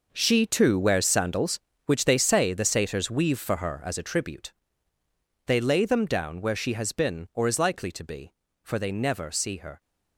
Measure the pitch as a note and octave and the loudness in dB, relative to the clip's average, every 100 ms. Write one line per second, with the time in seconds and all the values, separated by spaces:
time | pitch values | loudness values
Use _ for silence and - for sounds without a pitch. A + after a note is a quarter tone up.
0 | _ - - A3+ A3+ - F3 F#2+ G2+ F#2+ | _ -2 4 4 4 4 4 6 4 4
1 | - A2 F2+ F2+ D#3+ - _ _ - C#3+ | 4 2 0 0 -2 -4 _ _ -2 2
2 | - B2+ - G#3+ G#2 F#2 G#2+ A2+ G#2 G2+ | 4 4 4 4 2 0 0 2 0 -2
3 | F2+ A#2+ E3 C3 - F#2 F2 C#2 - F2 | -2 0 0 0 -2 -2 -2 -6 -8 -8
4 | E2 E3+ F2 D2+ - _ _ _ _ _ | -4 -4 -4 -12 -16 _ _ _ _ _
5 | _ _ _ _ - B2 B2 D#3 A3 A#3+ | _ _ _ _ 0 2 2 2 2 2
6 | G#3+ G2+ D#2 E2+ G#2+ G#2+ - A2 A2 - | 2 -2 -2 -4 -4 -2 -4 -4 -4 -2
7 | D3 E2 E2+ - A#2 A#2 F3 - F#2+ - | -2 -2 -8 -2 0 2 0 -2 -10 -10
8 | E2 D2 C#2 _ _ _ - A2+ G2+ G2+ | -12 -12 -14 _ _ _ -6 -4 -2 -2
9 | C3+ A#2 D#2 - A2 F#2+ D#2+ C#2+ _ _ | -2 -4 -6 -4 -4 -6 -12 -16 _ _
10 | _ | _